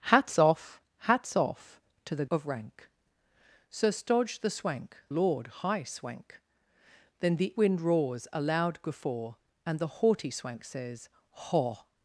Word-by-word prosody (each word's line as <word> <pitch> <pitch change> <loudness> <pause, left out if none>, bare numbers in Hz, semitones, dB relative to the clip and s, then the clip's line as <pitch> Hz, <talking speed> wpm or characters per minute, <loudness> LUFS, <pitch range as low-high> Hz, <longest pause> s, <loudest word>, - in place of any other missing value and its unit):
Hats 240 -2 +6
off! 160 0 +5 0.2
Hats - - +2
off - - -1 0.3
to - - -5
the 150 -1 -2
Of 155 -3 0
rank! 115 -6 -8 0.8
Sir 220 -1 +3
Stodge, 240 +3 +1
the 215 - 0
Swank, 170 -10 -6
Lord 155 -5 +1
High 185 - -2
Swank!" - - -11 0.8
Then 175 -1 +3
the 185 +3 -1
Wind 195 -5 +4
roars 150 -8 +1
a 160 - -2
loud 165 +3 +1
guffaw, 120 -7 -6 0.3
And 160 -1 -2
the 170 - -1
haughty 205 - +2
Swank 120 -1 -8
says, 120 -3 -10 0.2
"Haw!" - - -1
160 Hz, 140 wpm, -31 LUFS, 135-190 Hz, 0.8 s, Hats